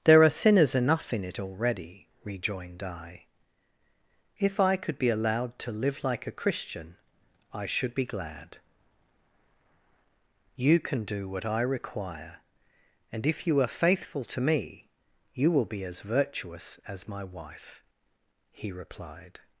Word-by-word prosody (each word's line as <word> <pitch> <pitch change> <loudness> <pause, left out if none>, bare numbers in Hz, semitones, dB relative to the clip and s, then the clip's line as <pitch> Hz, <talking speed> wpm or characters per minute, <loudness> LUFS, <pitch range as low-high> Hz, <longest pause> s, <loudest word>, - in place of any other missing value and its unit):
"There 160 0 +11
are 155 - +8
sinners 165 - +7
enough 130 +3 +2
in 105 -4 -1
it 90 +1 -7
already," 95 -2 -4 0.2
rejoined 95 -2 -5
I. 85 -2 -10 1.1
"If 200 -1 0
I 190 -1 +5
could 160 -7 -5
be 125 - +2
allowed 115 +2 -1
to 120 - -4
live 135 +6 -2
like 125 -3 -1
a - - -8
Christian, 80 +2 -3 0.6
I - - -6
should 125 0 -1
be 130 -2 +1
glad." 80 - -9 2.0
"You 145 +7 +5
can 130 -8 -3
do 100 -2 -5
what 95 +2 -5
I 110 +1 0
require; 100 -10 -5 0.7
and 110 +4 -5
if 155 - 0
you 155 -5 +3
are 125 - +1
faithful 170 -6 +1
to 125 - -6
me, 150 +3 -1 0.4
you 145 +6 +3
will 155 -5 +3
be 105 -3 -7
as 90 -1 -8
virtuous 110 -7 -2
as 100 0 -8
my 100 -1 -7
wife," 85 -5 -14 0.7
he 105 -2 -8
replied. 90 -1 -13
115 Hz, 140 wpm, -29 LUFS, 95-140 Hz, 2.0 s, There